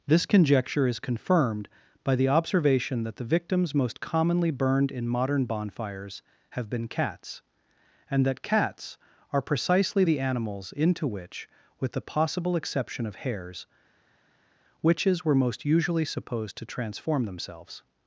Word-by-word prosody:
This 160 +4 +5
conjecture 140 -7 +5
is 120 -1 -1
confirmed 120 - +1 0.4
by 135 - +2
the 130 +1 +3
observation 140 - +2
that 110 -1 -7
the - - -6
victims 170 +4 0
most 125 -5 0
commonly 170 +1 +1
burned 135 -1 +2
in 120 -2 -4
modern 130 +3 +1
bonfires 105 -3 -6 0.3
have 120 -4 -6
been 115 0 -3
cats, - - -4 0.7
and 135 -1 +3
that 135 -1 -1
cats - - -1 0.3
are 140 - +2
precisely 180 - +2
the 160 -6 +3
animals 115 -8 -3
into 165 +1 +2
which, 100 -9 -7 0.3
with - - -1
the - - -4
possible 165 +3 -1
exception 130 -6 -3
of 105 -3 -8
hares, 95 -8 -7 1.2
witches 170 +1 +3
were 150 -3 +4
most 125 -1 +1
usually 165 +1 +2
supposed 110 -8 -5
to 115 - -8
transform 120 +4 -3
themselves. 90 -4 -10
135 Hz, 140 wpm, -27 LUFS, 115-160 Hz, 1.2 s, This